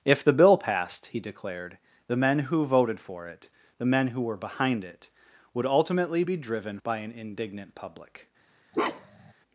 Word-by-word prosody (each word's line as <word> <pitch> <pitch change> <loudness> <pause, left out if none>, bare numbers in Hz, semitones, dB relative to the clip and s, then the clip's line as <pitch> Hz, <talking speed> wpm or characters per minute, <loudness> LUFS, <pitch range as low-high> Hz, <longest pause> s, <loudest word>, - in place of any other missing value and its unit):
If 140 0 +4
the 145 - +6
bill 185 +7 +9
passed, 90 - -3
he - - -6
declared, 90 -1 -10 0.3
the 120 - -1
men 135 +3 +3
who 150 +2 0
voted 125 -4 +3
for 90 -2 -13
it, 85 - -18 0.3
the 120 - -5
men 130 +1 +3
who 125 0 -5
were 115 -3 -4
behind 125 +2 -2
it, 90 -2 -17 0.4
would 120 +1 -2
ultimately 170 +5 +2
be 180 +1 -1
driven 110 - -7
by 115 -1 -3
an 110 +1 -10
indignant 110 -3 -10
public. - - -17
120 Hz, 165 wpm, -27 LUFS, 105-140 Hz, 0.4 s, bill